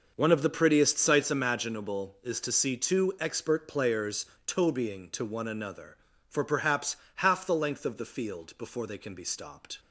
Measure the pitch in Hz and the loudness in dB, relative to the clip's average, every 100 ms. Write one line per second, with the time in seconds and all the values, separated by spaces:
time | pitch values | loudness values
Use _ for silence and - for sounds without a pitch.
0 | _ - 151 160 147 - 160 147 143 - | _ 2 4 6 4 4 6 6 4 4
1 | - 147 139 143 127 117 117 110 104 98 | 4 4 4 0 0 -2 -4 -6 -4 -6
2 | 95 - 123 113 - - 139 123 - 185 | -6 -10 -6 -6 -2 0 0 -2 0 2
3 | 190 - 160 - - 156 - 143 127 110 | 2 -2 -6 -4 0 0 0 0 2 2
4 | 104 104 - _ - - 170 131 113 98 | -2 -4 -8 _ -6 2 2 2 -4 -4
5 | 90 - 113 113 113 110 104 85 78 - | -10 -8 -6 -4 -4 -4 -6 -10 -16 -20
6 | _ _ _ 147 139 143 147 143 - - | _ _ _ -4 0 0 2 0 -2 -8
7 | - - 185 180 - 165 147 139 135 113 | -14 2 2 2 0 0 0 -2 -4 -4
8 | 113 - 110 87 80 - 117 120 110 104 | -8 -4 -6 -6 -12 -12 -8 -6 -6 -8
9 | 107 92 87 - 120 139 - - _ | -10 -10 -8 -8 -10 -16 -16 -16 _